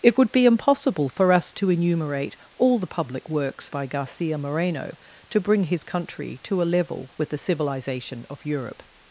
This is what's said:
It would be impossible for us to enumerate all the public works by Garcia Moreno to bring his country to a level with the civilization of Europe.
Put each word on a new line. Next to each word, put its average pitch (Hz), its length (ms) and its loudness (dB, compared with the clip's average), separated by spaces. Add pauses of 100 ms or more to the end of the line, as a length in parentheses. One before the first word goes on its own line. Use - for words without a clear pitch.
It 240 140 6
would 254 140 6
be 254 160 6
impossible 233 640 2
for 185 220 4
us 180 220 2
to 196 160 0
enumerate 165 680 0 (220)
all 254 220 4
the 185 80 -4
public 131 420 -6
works 143 420 -4
by 139 160 -6
Garcia 147 520 -4
Moreno 151 600 -4 (320)
to 214 100 0
bring 202 240 2
his 160 200 -2
country 139 600 -6
to 185 180 -2
a 170 60 2
level 170 480 -2
with 151 140 -2
the 147 80 -4
civilization 135 920 -4
of - 140 -12
Europe. 143 400 -6 (260)